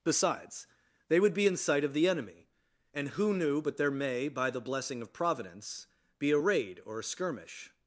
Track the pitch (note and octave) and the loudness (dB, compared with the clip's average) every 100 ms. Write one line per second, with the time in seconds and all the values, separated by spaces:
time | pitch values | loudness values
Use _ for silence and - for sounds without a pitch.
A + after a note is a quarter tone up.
0 | E3+ D3 F#3 C#3 - - - _ _ _ | 2 2 2 0 -8 -16 -18 _ _ _
1 | _ E3+ G#3 F3 G3+ F3+ - D3 C#3+ C#3+ | _ 6 6 6 2 2 2 2 2 2
2 | F3 F3 G2+ E2+ _ _ _ _ _ D3 | 2 2 -4 -14 _ _ _ _ _ -6
3 | C#3+ D3+ G#3+ G3 D#3 C#3+ D3 C#3+ C#3+ C#3 | -6 0 0 2 2 0 -2 0 0 0
4 | C#3 B2 C#3+ C3 C3 B2+ A#2 C3+ - B2+ | -2 -2 -4 -2 -2 -2 -4 -4 -4 -8
5 | A2+ - E3+ C#3 F#2 F#2 - - - _ | -10 -2 0 0 -6 -12 -14 -14 -16 _
6 | _ _ C#3+ D3 F3 F#3 G#2 F2+ G#2+ A2 | _ _ 2 4 4 2 -2 -10 -10 -8
7 | G#2+ - F3+ A#2 E2 - - _ | -8 -6 -4 -6 -12 -16 -18 _